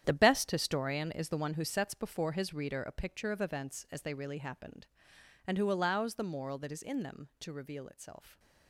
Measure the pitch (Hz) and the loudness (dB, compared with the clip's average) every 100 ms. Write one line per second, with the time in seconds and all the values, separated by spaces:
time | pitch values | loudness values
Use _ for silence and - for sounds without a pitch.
0 | - 143 220 269 - 165 - 151 135 143 | 2 8 8 8 2 0 2 2 2 0
1 | 156 - 160 156 151 151 156 - 196 - | -2 -2 -2 0 0 0 0 0 0 -4
2 | 214 - 160 156 190 151 143 135 - - | -6 0 0 0 -2 -2 -2 -2 -4 -6
3 | 185 - 214 208 185 143 135 - - 151 | -6 -4 -4 -2 -2 -2 -4 -8 -8 -8
4 | 156 139 143 143 135 127 - - - _ | -6 -4 -4 -4 -6 -8 -12 -14 -20 _
5 | - - - - - 185 202 185 175 196 | -20 -20 -20 -10 -2 2 4 4 4 4
6 | 226 - 202 143 135 139 147 151 - 277 | 0 -2 -2 -2 -4 -4 -6 -6 -2 -2
7 | 165 - 143 _ - 143 135 143 131 - | -2 -6 -14 _ -10 -8 -8 -8 -10 -14
8 | - - - - _ _ | -16 -16 -20 -20 _ _